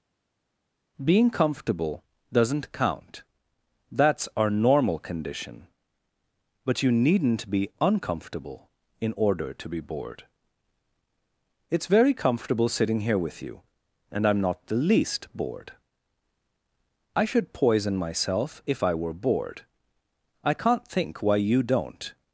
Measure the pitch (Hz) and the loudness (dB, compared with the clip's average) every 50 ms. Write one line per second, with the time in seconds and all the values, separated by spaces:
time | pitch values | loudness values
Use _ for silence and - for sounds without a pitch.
0 | _ _ _ _ _ _ _ _ _ _ _ _ _ _ _ _ _ _ _ - | _ _ _ _ _ _ _ _ _ _ _ _ _ _ _ _ _ _ _ -4
1 | 139 143 180 214 240 240 - - 165 151 143 - - - 98 82 82 78 73 - | 2 4 4 6 4 2 2 2 0 0 0 -4 -4 -4 -2 -2 -2 -4 -4 -8
2 | _ _ _ _ _ _ - 120 117 113 139 151 - - - - 135 98 71 - | _ _ _ _ _ _ 2 2 2 4 0 -4 -4 -8 -4 -2 -2 -2 -2 -4
3 | - _ - - _ _ _ _ _ _ _ _ _ _ _ _ _ _ 127 120 | -12 _ -20 -20 _ _ _ _ _ _ _ _ _ _ _ _ _ _ 0 2
4 | 143 151 143 - - - _ 117 107 107 104 104 110 123 139 147 131 101 85 78 | 2 2 2 0 -6 -6 _ 0 0 2 2 2 4 4 4 4 2 0 -2 -4
5 | - - 87 82 76 73 71 - - - 60 57 87 _ _ _ _ _ _ _ | -6 -8 -8 -6 -6 -8 -8 -10 -12 -12 -14 -18 -20 _ _ _ _ _ _ _
6 | _ _ _ _ _ _ _ _ _ _ _ _ _ 131 120 - 135 127 120 117 | _ _ _ _ _ _ _ _ _ _ _ _ _ -4 -2 0 2 2 2 4
7 | 120 147 185 202 156 123 117 107 - 98 98 98 98 - _ _ 143 185 220 185 | 4 4 2 4 2 2 0 0 -2 -2 -2 -2 -2 -4 _ _ 0 0 0 0
8 | - - 85 80 - - - 82 67 73 65 - _ _ _ _ _ _ _ _ | -2 -4 -6 -6 -8 -10 -12 -10 -10 -10 -14 -16 _ _ _ _ _ _ _ _
9 | 113 110 113 - 110 104 95 85 80 67 69 - - 82 82 82 76 - 80 71 | -6 -6 0 0 2 2 2 0 -4 -8 -8 -10 -10 -8 -8 -8 -6 -6 -8 -8
10 | 60 58 - - - _ _ _ _ _ _ _ _ _ _ _ _ _ _ _ | -8 -10 -12 -16 -20 _ _ _ _ _ _ _ _ _ _ _ _ _ _ _
11 | _ _ _ _ _ _ _ _ _ _ _ _ _ _ 170 165 - - 185 220 | _ _ _ _ _ _ _ _ _ _ _ _ _ _ -4 -4 0 4 4 6
12 | 247 285 277 - - 131 120 117 - - 131 110 117 117 - - 117 104 110 113 | 6 4 2 2 2 0 0 0 -2 -2 0 2 2 0 2 0 0 0 0 -2
13 | 104 117 110 95 85 76 - - 71 64 53 - _ _ _ _ _ _ _ _ | 0 0 0 0 0 -4 -6 -10 -12 -12 -12 -16 _ _ _ _ _ _ _ _
14 | _ _ - 104 104 107 104 101 98 90 90 _ _ - 110 117 147 180 226 175 | _ _ -4 0 2 2 2 2 2 0 -2 _ _ -4 -2 0 2 2 2 2
15 | 87 - - - - - - - 80 64 57 50 - - - _ _ _ _ _ | 2 0 -4 -8 -10 -12 -8 -8 -6 -6 -8 -12 -14 -18 -20 _ _ _ _ _
16 | _ _ _ _ _ _ _ _ _ _ _ _ _ _ _ _ _ _ _ _ | _ _ _ _ _ _ _ _ _ _ _ _ _ _ _ _ _ _ _ _
17 | _ _ _ 160 214 214 - 240 185 - - - 139 120 110 107 101 104 98 95 | _ _ _ -2 -2 2 0 -2 -2 -2 -2 2 4 4 4 4 2 0 -2 -2
18 | 87 82 85 - - - 92 101 85 - - - _ - 135 - - 90 87 82 | -2 -4 -4 -4 -2 0 0 -2 -2 -4 -8 -10 _ -6 -4 -2 0 -2 0 -2
19 | 82 82 82 87 113 131 104 82 53 50 - - - _ _ _ _ _ _ _ | -4 -6 -6 -4 -2 0 0 0 -2 -6 -12 -16 -20 _ _ _ _ _ _ _
20 | _ _ _ _ _ _ _ _ - 147 151 - - 233 247 - _ - - 190 | _ _ _ _ _ _ _ _ -2 -2 -2 0 2 2 2 0 _ -4 -4 -4
21 | 170 76 - - 107 104 104 104 104 104 117 131 127 113 131 113 73 60 58 _ | -4 -4 -6 -2 2 2 2 4 4 2 2 2 2 2 0 0 0 -4 -12 _
22 | - - - _ _ _ | -14 -16 -16 _ _ _